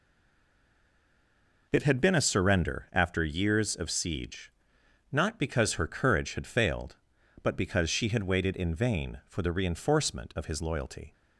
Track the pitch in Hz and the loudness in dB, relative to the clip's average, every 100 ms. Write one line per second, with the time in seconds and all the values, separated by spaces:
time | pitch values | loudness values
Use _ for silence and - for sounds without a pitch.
0 | _ _ _ _ _ _ _ _ _ _ | _ _ _ _ _ _ _ _ _ _
1 | _ _ _ _ _ _ _ 139 147 127 | _ _ _ _ _ _ _ 2 4 4
2 | 185 180 - 104 92 95 73 65 - - | 4 4 4 4 4 4 2 -4 -2 2
3 | 87 - 80 80 101 107 104 - 80 - | 2 2 -2 0 2 2 0 -4 -4 -4
4 | 92 71 60 - - _ _ _ _ _ | -4 -4 -8 -12 -18 _ _ _ _ _
5 | _ 135 190 - 135 127 110 - 80 - | _ -2 -2 -2 -2 0 0 0 -4 0
6 | 131 87 71 - 73 - 104 62 64 - | 2 2 0 -8 -4 0 0 -2 -8 -16
7 | _ _ _ - 120 - 95 95 82 - | _ _ _ -4 -4 -2 -2 0 0 0
8 | 113 117 92 92 92 - 85 80 123 92 | 0 -2 0 2 0 0 -2 0 0 0
9 | 65 58 _ - 87 85 92 82 - 151 | -4 -10 _ -2 -2 0 -2 -2 2 2
10 | - 64 57 - - 76 80 80 65 - | 2 -6 -8 -8 -6 -4 -2 -4 -6 -12
11 | 76 _ _ | -16 _ _